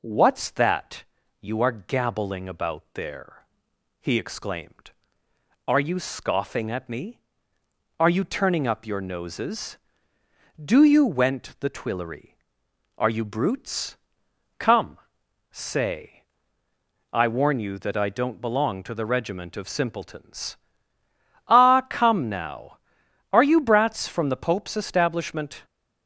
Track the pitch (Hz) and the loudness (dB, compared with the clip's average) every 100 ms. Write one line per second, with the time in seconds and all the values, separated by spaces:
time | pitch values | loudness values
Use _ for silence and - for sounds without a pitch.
0 | 117 110 214 - - - 117 82 - - | -6 4 4 2 -10 0 2 2 -6 -20
1 | - _ _ _ 101 110 123 113 - 131 | -20 _ _ _ -6 0 0 -2 -4 -2
2 | 120 107 98 95 92 87 85 78 _ - | -2 -2 -4 -4 -8 -6 -6 -6 _ -10
3 | 80 71 - - _ _ _ _ _ _ | -10 -10 -16 -20 _ _ _ _ _ _
4 | - 113 - - 104 87 76 _ - _ | -2 -2 -2 -10 -6 -6 -8 _ -20 _
5 | _ _ _ _ _ _ - 131 147 180 | _ _ _ _ _ _ -2 0 0 -6
6 | - - - 95 98 120 110 123 - 117 | -8 -8 -2 -2 -2 -6 -4 -6 -8 -10
7 | 196 240 _ _ _ _ _ _ _ _ | -10 -14 _ _ _ _ _ _ _ _
8 | 165 175 196 - 190 170 131 107 110 101 | 2 2 -2 0 0 2 0 -2 -4 -6
9 | 95 90 87 - 127 220 - - _ _ | -4 -6 -8 -6 -8 -8 -12 -16 _ _
10 | _ _ _ _ _ - 147 247 302 302 | _ _ _ _ _ -18 4 8 8 8
11 | 269 127 127 131 - - 139 - 120 95 | 6 4 2 0 -10 -6 -6 -4 -6 -4
12 | 85 73 - _ _ _ _ _ _ - | -6 -10 -14 _ _ _ _ _ _ -2
13 | 113 110 107 107 147 269 - - - - | -2 0 -4 -2 -2 -2 -8 -10 -10 -14
14 | _ _ _ _ _ _ - 233 98 - | _ _ _ _ _ _ 4 4 2 -12
15 | _ _ _ _ _ - - 151 110 80 | _ _ _ _ _ -14 -6 -2 -2 -4
16 | 78 _ _ _ _ _ _ _ _ _ | -12 _ _ _ _ _ _ _ _ _
17 | _ 113 117 117 143 135 101 98 101 104 | _ 0 0 2 0 0 -4 -4 -4 -2
18 | 101 98 123 92 120 123 143 95 92 110 | -2 -2 -6 -4 -4 -2 -2 -4 -8 -6
19 | 110 127 110 92 87 107 95 - 123 104 | -2 -2 -2 -10 -8 -10 -8 -4 -4 -4
20 | 92 - - - - - _ _ _ _ | -12 -18 -18 -14 -14 -14 _ _ _ _
21 | _ _ _ _ - 233 254 262 254 - | _ _ _ _ 4 6 8 4 0 2
22 | 233 214 120 98 80 62 - - _ _ | 2 2 -2 -4 -6 -10 -18 -20 _ _
23 | _ _ _ 202 285 330 233 208 220 - | _ _ _ 4 6 4 4 4 4 -4
24 | - - 143 127 - 185 - 220 - 180 | -6 -2 -2 -2 -2 -2 -2 -8 -2 0
25 | 170 170 - 156 147 - _ _ _ _ | 0 -2 -6 -8 -8 -14 _ _ _ _